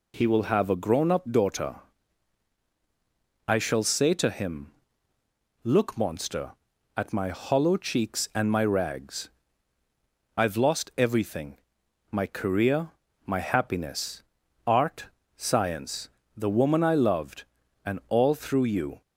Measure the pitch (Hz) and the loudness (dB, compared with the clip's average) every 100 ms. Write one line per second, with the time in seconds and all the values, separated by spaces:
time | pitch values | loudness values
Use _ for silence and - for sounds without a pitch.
0 | _ - 117 110 98 107 95 92 98 123 | _ 0 4 4 4 0 2 0 2 2
1 | 160 180 123 120 98 - 69 62 _ _ | 4 0 2 2 2 -2 -6 -8 _ _
2 | _ _ _ _ _ _ _ _ _ _ | _ _ _ _ _ _ _ _ _ _
3 | _ _ _ _ - 113 - 113 107 - | _ _ _ _ 0 0 2 0 0 2
4 | 147 180 123 - 98 78 73 _ _ _ | 2 2 -2 -2 -6 -6 -12 _ _ _
5 | _ _ _ _ _ _ 113 170 214 - | _ _ _ _ _ _ 2 2 2 -2
6 | 101 80 - 82 67 - _ _ _ - | -4 -4 -8 -6 -8 -14 _ _ _ -8
7 | 104 107 95 87 - 139 156 190 - 127 | -4 -4 -4 -6 0 2 2 0 -2 -2
8 | 110 - - 107 107 110 110 98 85 69 | -2 -4 -6 -2 0 2 2 0 -2 -6
9 | 71 - - _ _ _ _ _ _ _ | -10 -14 -14 _ _ _ _ _ _ _
10 | _ _ _ - 113 101 135 160 - - | _ _ _ 0 0 2 0 0 -6 -2
11 | 120 117 104 82 73 - _ _ _ _ | 2 2 -2 -8 -12 -16 _ _ _ _
12 | _ 104 95 - 101 95 120 147 165 _ | _ -4 -4 -4 -2 2 2 0 -4 _
13 | _ _ - 95 87 127 - 90 78 - | _ _ -6 -6 0 0 0 -4 -4 -8
14 | - - _ _ _ _ - 117 156 - | -10 -12 _ _ _ _ 2 2 2 -4
15 | - _ _ _ - 120 92 80 67 - | -20 _ _ _ 0 0 0 -4 -8 -12
16 | - _ _ - 104 107 139 156 165 160 | -14 _ _ -6 0 2 2 2 2 2
17 | 117 87 71 - - _ _ _ 101 98 | 2 0 -4 -16 -20 _ _ _ -8 -8
18 | _ 113 131 151 - 135 123 101 71 64 | _ 2 2 0 -2 0 2 0 -4 -10
19 | _ | _